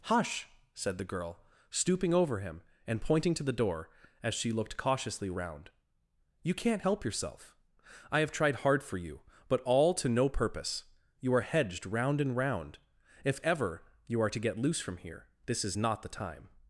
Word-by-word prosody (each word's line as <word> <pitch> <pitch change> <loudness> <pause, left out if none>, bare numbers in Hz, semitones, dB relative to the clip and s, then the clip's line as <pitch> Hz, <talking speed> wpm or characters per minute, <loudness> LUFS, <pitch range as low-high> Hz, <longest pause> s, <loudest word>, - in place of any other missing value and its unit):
"Hush!" - - +2 0.3
said 95 - -3
the 100 - -5
girl, 90 -2 -6 0.3
stooping 185 0 +3
over 170 - +4
him, 85 -3 -9 0.2
and 115 -1 -2
pointing 160 +2 +3
to 155 - -3
the 135 -2 0
door 85 -9 -1 0.3
as - - 0
she 115 - 0
looked 110 -1 -3
cautiously 130 -7 -1
round. 90 -5 -7 0.7
"You 180 +3 0
can't 225 +1 +1
help 190 +2 +1
yourself. 115 -6 -5 0.5
I 150 +2 +5
have 155 -1 +2
tried 150 -2 +3
hard 140 0 +4
for 135 -9 -7
you, 85 -4 -10 0.3
but 130 - +3
all 135 +7 +6
to 165 - +1
no 125 +3 +4
purpose. - - -2 0.3
You 125 -1 +2
are 125 - +7
hedged 105 - 0
round 135 +6 +1
and 130 -4 0
round. 125 - -1 0.4
If - - +1
ever - - 0 0.2
you 115 -1 +1
are 105 - +3
to 115 - -4
get 110 0 -1
loose 145 +7 +2
from 90 -2 -6
here, 85 -3 -15 0.2
this 120 -2 +1
is 105 -2 -2
not 110 0 0
the - - -11
time." - - -9
120 Hz, 185 wpm, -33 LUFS, 100-145 Hz, 0.7 s, are